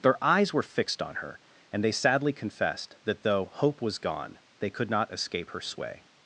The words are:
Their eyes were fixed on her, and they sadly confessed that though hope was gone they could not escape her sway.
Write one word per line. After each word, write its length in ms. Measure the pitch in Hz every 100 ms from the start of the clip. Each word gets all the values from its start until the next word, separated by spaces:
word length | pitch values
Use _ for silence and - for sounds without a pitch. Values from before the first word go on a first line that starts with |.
Their 220 | 131 -
eyes 300 | 143 185 202
were 100 | 147
fixed 380 | - - - -
on 140 | 76
her, 240 | - 73 - _ - _
and 120 | 104
they 80 | 110
sadly 420 | 104 135 139 147
confessed 640 | 143 107 - 87 76 - -
that 180 | - 98
though 220 | 110 101
hope 360 | 92 - 147 143
was 180 | 113 -
gone 400 | 90 78 67 - _ _
they 100 | 104
could 200 | - 117
not 220 | 107 107
escape 400 | 92 - 90 82
her 100 | 90
sway. 420 | - - 60 - - _